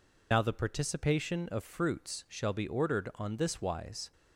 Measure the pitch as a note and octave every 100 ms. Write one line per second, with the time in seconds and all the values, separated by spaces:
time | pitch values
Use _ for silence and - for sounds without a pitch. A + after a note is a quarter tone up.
0 | _ _ _ A2+ A2 - A2+ - D3 -
1 | D3 D3+ - E3+ E3+ G#2+ - - E3+ G#2
2 | - - - - G#2+ G2+ G#2 A#2+ D#3 A#2
3 | F#2 - G#2 A2+ E3 - F#2+ E2 D#2 G2+
4 | - _ _